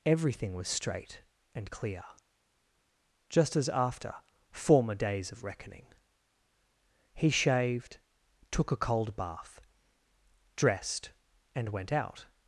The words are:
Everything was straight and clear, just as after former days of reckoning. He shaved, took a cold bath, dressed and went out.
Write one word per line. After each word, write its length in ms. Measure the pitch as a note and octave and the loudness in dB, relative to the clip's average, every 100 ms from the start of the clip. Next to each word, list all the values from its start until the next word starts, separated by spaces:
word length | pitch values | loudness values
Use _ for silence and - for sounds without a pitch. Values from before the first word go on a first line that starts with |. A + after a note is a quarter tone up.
Everything 520 | D#3 D#3+ D#3 - G#2 | 4 4 2 0 -4
was 120 | F2+ F2+ | -4 -4
straight 540 | - - F2+ - - _ _ _ | -4 -4 -6 -10 -20 _ _ _
and 180 | - G2 | -10 -10
clear, 360 | - A2+ F2+ - - _ _ _ _ _ _ _ _ _ _ _ | -6 -6 -6 -12 -20 _ _ _ _ _ _ _ _ _ _ _
just 280 | E3+ D3+ D#3 | 2 4 2
as 120 | C3 | 0
after 460 | C3 B2 - - - _ _ _ | 0 0 -2 -12 -12 _ _ _
former 420 | - - C#3+ A#2 | -6 6 6 6
days 380 | G2+ G#2+ G2+ F#2 | -2 -2 -2 -6
of 100 | A2+ | -10
reckoning. 440 | G2+ - G#2 F#2 - - _ _ _ _ _ _ _ _ _ _ _ | -12 -12 -16 -18 -20 -20 _ _ _ _ _ _ _ _ _ _ _
He 160 | - D#3+ | 0 2
shaved, 680 | - C#3+ B2+ B2 B2 - - _ _ _ _ - | 4 4 4 2 -2 -6 -20 _ _ _ _ -6
took 180 | - - | -2 0
a 60 | C#3 | 0
cold 400 | - A2+ A2 G2+ | 2 0 0 -4
bath, 440 | F2+ D#2+ - - - _ _ _ _ _ _ _ _ | -8 -8 -14 -20 -20 _ _ _ _ _ _ _ _
dressed 560 | - C3 F#2+ - - - _ _ _ _ | 2 2 2 -6 -8 -10 _ _ _ _
and 180 | C3 A2+ | -6 -4
went 200 | G2+ F#2 | -4 -2
out. 380 | D3 G#2 - - _ | -2 -2 -10 -20 _